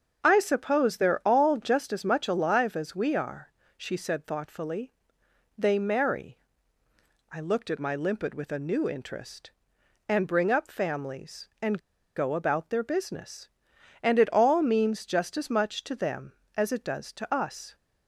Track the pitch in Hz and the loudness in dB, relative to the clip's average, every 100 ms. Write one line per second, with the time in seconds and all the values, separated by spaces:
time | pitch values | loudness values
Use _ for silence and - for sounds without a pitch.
0 | _ _ 302 403 - 277 - 294 247 - | _ _ 4 4 4 -2 2 2 2 2
1 | 185 170 202 254 294 277 - 262 - 202 | 2 2 4 4 4 2 2 0 0 -4
2 | 190 269 - 175 160 214 240 165 156 180 | 0 0 0 0 2 2 0 -4 -8 -4
3 | 262 247 135 143 - _ _ _ - 180 | -2 -2 -4 -10 -20 _ _ _ -8 -6
4 | - 160 - 151 151 - 156 170 254 _ | -2 -4 -4 -6 -6 -8 -6 -6 -8 _
5 | _ _ _ _ _ - 208 202 202 220 | _ _ _ _ _ -2 2 2 0 0
6 | 269 127 - - _ _ _ _ _ _ | 0 -2 -8 -20 _ _ _ _ _ _
7 | _ _ _ 160 156 226 - 156 143 143 | _ _ _ -12 -2 -2 -2 -4 -4 -2
8 | 170 214 147 - 143 147 143 247 247 139 | -2 -2 -4 -6 -6 -6 -2 -2 -2 -4
9 | - - - - - _ _ _ _ _ | -10 -12 -12 -20 -20 _ _ _ _ _
10 | - 208 185 170 185 262 - - 185 147 | -2 -2 2 2 4 0 -2 -4 -2 -2
11 | 135 135 - - - _ 220 208 _ _ | -6 -10 -14 -18 -20 _ -4 -4 _ _
12 | _ - 135 160 165 151 - 226 226 339 | _ -4 -2 0 0 0 0 -4 0 -4
13 | 381 - - - - _ _ _ - _ | -2 -10 -12 -18 -20 _ _ _ -20 _
14 | 233 233 226 208 240 330 294 220 220 220 | 2 4 6 6 6 6 4 4 2 0
15 | - 175 - 302 294 220 208 - - 262 | 0 -2 0 -8 -2 0 0 -4 -8 -4
16 | 160 131 139 _ _ - 214 247 - 139 | -4 -4 -12 _ _ -2 -2 -2 -4 -6
17 | - - - 277 208 - - _ _ _ | -8 -12 -4 -2 -4 -8 -18 _ _ _